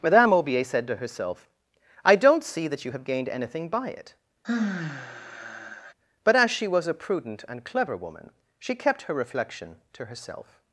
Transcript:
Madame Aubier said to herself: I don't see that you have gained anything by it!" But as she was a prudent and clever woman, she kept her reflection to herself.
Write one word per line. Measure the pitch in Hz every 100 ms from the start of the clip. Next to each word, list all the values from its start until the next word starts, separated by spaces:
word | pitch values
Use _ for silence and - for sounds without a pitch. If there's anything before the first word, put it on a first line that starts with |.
Madame | 165 208 233
Aubier | 185 143 127
said | 127 127 123
to |
herself: | 107 123 - 90 90 _ _ _ _ _ -
I | -
don't | 202 269 320
see | - - 160
that | 143
you | 131
have | 131
gained | 135 131 127
anything | 127 120 160 165
by | 220 262
it!" | - - _ _ _ - 233 208 180 160 139 131 - - - - - - - - _ _ _
But | - 247
as | 233
she | - 208
was | 180 165
a |
prudent | 160 - 190 113 104 -
and | 120
clever | - 254 - 98
woman, | 87 80 - _ _ _
she | - 247
kept | 285 269 -
her |
reflection | 147 117 135 110 - 82 85 _
to | -
herself. | 110 120 - - - _ _